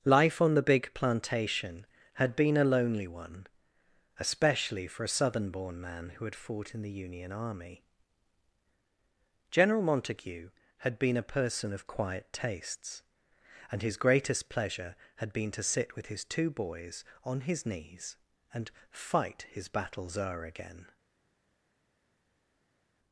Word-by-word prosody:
Life 140 +5 +8
on 160 -2 +7
the 145 - +6
big 135 -3 +5
plantation 110 -7 0 0.3
had 130 -2 +2
been 150 +1 +5
a 145 - +8
lonely 120 -6 +3
one, 85 +1 -13 0.7
especially 90 -1 +2
for 115 - -7
a 110 - +2
Southern 115 -8 +1
born 95 -1 -7
man 85 -1 -10
who 115 - -8
had 110 - -6
fought 105 -3 -8
in 115 - -7
the 105 - -7
Union 90 -2 -10
army. 95 -5 -8 1.7
General 200 +5 +7
Montague 110 - -1 0.3
had 125 -3 -2
been 125 +1 +3
a 120 - -4
person 120 -6 0
of 100 -1 -8
quiet 95 -4 -4
tastes, - - -5 0.7
and 100 - -4
his 110 -3 0
greatest 130 +4 +4
pleasure - - -4 0.2
had 110 -2 -6
been 110 0 -2
to - - -6
sit - - +1
with - - -10
his 105 -2 -6
two 165 0 0
boys 85 - -7 0.2
on 130 +2 -3
his 170 0 -2
knees 90 -5 -8 0.3
and 115 -2 -7 0.2
"fight - - -2
his - - -9
battles 90 +1 -5
o'er 90 -4 -3
again." 80 - -14
110 Hz, 140 wpm, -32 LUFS, 90-130 Hz, 1.7 s, Life